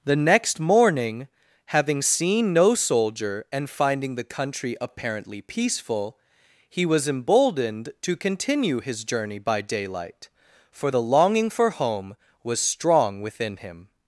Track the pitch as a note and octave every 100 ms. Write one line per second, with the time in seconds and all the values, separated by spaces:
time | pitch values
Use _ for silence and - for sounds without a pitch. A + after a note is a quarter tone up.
0 | C#3 D3 D3+ A3 - - D#3+ G#3+ A#3 D3
1 | A2+ A2+ C3+ _ _ _ - D#3 C#3+ C#3+
2 | C3+ - F3 A3 A3 E3 F#3+ A#3+ - B2
3 | A2 A2 G#2 G2+ - C#3 C#3+ - C#3+ C#3
4 | C3+ B2 A#2 - C#3 C#3 B2 A#2 B2 -
5 | A#2+ G#2+ F#2+ G#2 - - A#3+ - - G#2+
6 | G#2 _ _ _ _ _ _ - F3 D#3+
7 | C#3+ C3+ A#2+ A3 C4+ D3+ A2+ G#2+ A2+ -
8 | - F3 G3 F#3+ - D4 A3+ B2 C3+ A2
9 | A2 A#2 G#2+ G#2 G2+ G#2+ G2+ G#2+ G2 F#2
10 | E2+ - - _ _ _ _ - C#3+ C3
11 | A#2 C#3 F#3 A3 A3 - A#3 - B2+ G#2
12 | F#2+ G2+ _ _ A#2+ A#2 - - D#3+ D#3+
13 | A2 G2 G#2 - A2 G2 G2 E2+ F#2 _